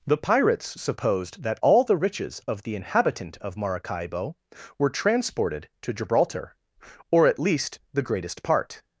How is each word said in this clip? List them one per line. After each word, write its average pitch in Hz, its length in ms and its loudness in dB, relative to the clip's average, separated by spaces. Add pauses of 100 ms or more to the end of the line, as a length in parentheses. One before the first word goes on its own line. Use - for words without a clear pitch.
The 147 100 4
pirates 190 640 0
supposed 101 600 -2
that 110 180 -4
all 190 220 6
the 214 120 2
riches 156 520 -4
of 107 160 -4
the 110 120 -4
inhabitant 113 640 -2
of 95 180 -8
Maracaibo 92 800 -4 (440)
were 107 100 4
transported 107 800 0 (140)
to 120 100 -4
Gibraltar, 110 640 0 (560)
or 165 160 8
at 127 100 4
least 160 420 -2 (140)
the 135 80 0
greatest 98 400 -4
part. - 400 -2 (180)